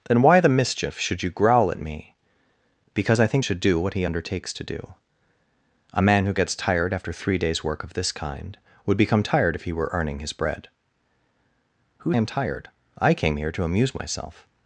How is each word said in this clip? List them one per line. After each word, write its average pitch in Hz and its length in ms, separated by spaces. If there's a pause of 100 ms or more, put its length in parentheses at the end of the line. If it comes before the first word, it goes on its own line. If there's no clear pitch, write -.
"Then 120 160
why 165 180
the 170 100
mischief 131 500
should - 240
you 92 60
growl 107 400
at - 100
me?" 76 360 (800)
"Because 110 260
I 113 80
think 135 180
should 90 180
do 90 200
what 92 140
he 90 120
undertakes 85 500
to - 100
do. - 300 (1000)
A 90 80
man 101 240
who 98 80
gets 92 220
tired 92 380
after 90 180
three 95 260
days' 82 260
work 78 180
of 82 120
this - 180
kind 78 460 (280)
would 98 120
become 107 260
tired 95 320
if - 80
he 87 80
were 82 200
earning 76 280
his 73 120
bread." - 360 (1300)
"Who 165 160
am 113 120
tired? 82 420 (300)
I 151 160
came 76 220
here 76 160
to 90 120
amuse 101 300
myself." - 520 (180)